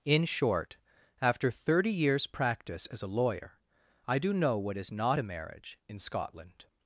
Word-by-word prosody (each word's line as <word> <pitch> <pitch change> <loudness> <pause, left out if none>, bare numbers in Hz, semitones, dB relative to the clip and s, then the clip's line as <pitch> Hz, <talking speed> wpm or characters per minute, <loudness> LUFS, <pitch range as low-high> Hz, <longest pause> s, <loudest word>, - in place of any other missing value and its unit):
In 150 +2 +5
short, - - 0 0.4
after 125 +1 +3
thirty 175 - +2
years' 145 -7 +3
practice 120 -4 -2
as - - -9
a - - -5
lawyer, 115 +1 -2 0.5
I 125 +2 +3
do 190 +7 0
know 150 - +2
what 100 0 -4
is 95 - -4
not 120 +7 +1
a 150 - +1
marriage 85 -6 -11
in 105 - -12
Scotland." 85 -2 -5
125 Hz, 165 wpm, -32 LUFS, 100-150 Hz, 0.5 s, In